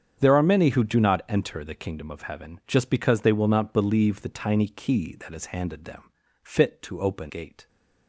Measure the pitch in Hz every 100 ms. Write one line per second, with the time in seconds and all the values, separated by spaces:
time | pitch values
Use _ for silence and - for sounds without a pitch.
0 | _ _ 135 143 160 202 160 127 110 123
1 | 104 90 - 101 - 80 78 78 - 78
2 | 76 73 - 80 78 85 - 135 - 123
3 | - 113 113 107 107 110 107 110 101 110
4 | 107 98 - - 107 107 107 - - 123
5 | - - - 80 - 90 90 76 80 -
6 | _ _ _ _ - - 147 _ - 90
7 | 98 - 76 82 78 _ _ _ _ _